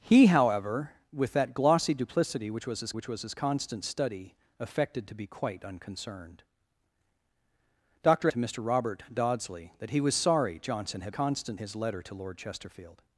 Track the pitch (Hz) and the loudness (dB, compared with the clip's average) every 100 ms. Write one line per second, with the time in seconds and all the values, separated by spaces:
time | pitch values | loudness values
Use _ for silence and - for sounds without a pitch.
0 | - 240 233 165 123 104 101 120 147 - | 8 10 10 8 6 2 -2 -4 -6 -14
1 | _ 147 135 143 127 127 143 170 - 139 | _ -4 0 2 0 4 6 6 4 -2
2 | 123 - 165 120 107 113 - 110 113 110 | 0 0 0 -2 -6 -6 -6 -6 -6 -8
3 | - 113 110 - 143 139 - 110 - - | -8 -8 -8 -4 -2 -2 -4 -8 -6 -2
4 | 135 98 95 _ _ _ 113 - 143 127 | -4 -4 -14 _ _ _ -6 -2 -2 -4
5 | 107 110 101 - 127 92 101 92 - 95 | -10 -12 -12 -6 -6 -6 -12 -12 -12 -12
6 | - 95 85 85 _ _ _ _ _ _ | -12 -12 -14 -20 _ _ _ _ _ _
7 | _ _ _ _ _ _ _ _ _ _ | _ _ _ _ _ _ _ _ _ _
8 | 160 160 160 120 117 - 113 127 117 98 | 4 4 2 0 -4 -4 0 0 0 -8
9 | - 113 120 123 - 87 82 _ 110 147 | -8 -2 0 -2 -6 -12 -14 _ -4 0
10 | 143 - 175 160 113 82 - 110 104 98 | 2 2 2 2 0 -4 -6 -6 -6 -8
11 | 95 - 143 139 - 101 107 110 113 98 | -8 -4 -4 -4 -6 -8 -8 -6 -6 -6
12 | - 98 95 87 107 95 95 - 85 85 | -10 -10 -10 -10 -12 -12 -14 -16 -20 -20
13 | _ | _